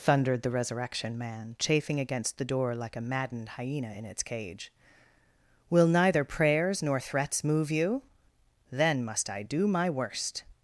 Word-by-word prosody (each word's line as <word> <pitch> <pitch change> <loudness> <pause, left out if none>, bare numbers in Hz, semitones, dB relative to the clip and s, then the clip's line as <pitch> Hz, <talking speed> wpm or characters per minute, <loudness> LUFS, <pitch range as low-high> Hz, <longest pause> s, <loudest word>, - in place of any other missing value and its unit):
thundered 135 -5 +3
the 125 - -1
Resurrection 120 -2 -3
Man, 115 -1 -9
chafing 150 -2 +2
against 130 -4 -3
the 140 - -2
door 130 -2 0
like 115 -2 -8
a 120 - -6
maddened 120 -2 -4
hyena 125 -1 -6
in 105 - -11
its 110 - -4
cage: 110 -7 -9 1.0
"will 170 0 +8
neither 175 -2 +5
prayers 160 +7 +2
nor 140 -4 +1
threats 140 +2 -1
move 155 +1 +1
you? 170 - +1 0.7
Then 140 -2 +2
must 110 -3 -1
I 100 +1 -6
do 150 - 0
my 180 -2 +2
worst!" 130 -6 -3
130 Hz, 160 wpm, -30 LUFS, 120-155 Hz, 1.0 s, will